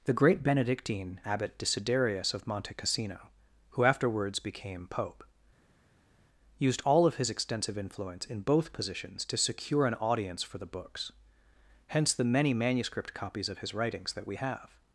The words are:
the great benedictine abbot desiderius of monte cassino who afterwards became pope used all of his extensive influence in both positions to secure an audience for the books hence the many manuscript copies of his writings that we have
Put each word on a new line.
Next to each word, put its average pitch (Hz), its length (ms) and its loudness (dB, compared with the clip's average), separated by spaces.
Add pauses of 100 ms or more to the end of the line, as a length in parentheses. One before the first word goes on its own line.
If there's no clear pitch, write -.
the 135 80 2
great 143 280 6
benedictine 120 840 0
abbot 104 340 -2
desiderius 113 720 2
of 101 140 -6
monte 104 260 -4
cassino - 560 -4 (420)
who 127 120 2
afterwards 110 560 4
became 92 480 -8
pope - 360 -6 (1400)
used 131 220 2
all 156 220 6
of 160 120 4
his 127 140 -2
extensive 107 460 -4
influence 95 500 -8
in 107 160 -8
both 151 340 2
positions 95 520 -8
to 113 120 -4
secure - 480 0
an 117 80 2
audience 110 480 0
for - 160 -10
the 98 80 -8
books - 460 -10 (800)
hence 151 220 2
the 127 120 0
many 131 280 4
manuscript 120 600 0
copies 101 340 -6
of 98 120 -6
his 101 120 -8
writings 101 420 -4
that 101 120 -8
we 101 100 -4
have - 400 -6 (180)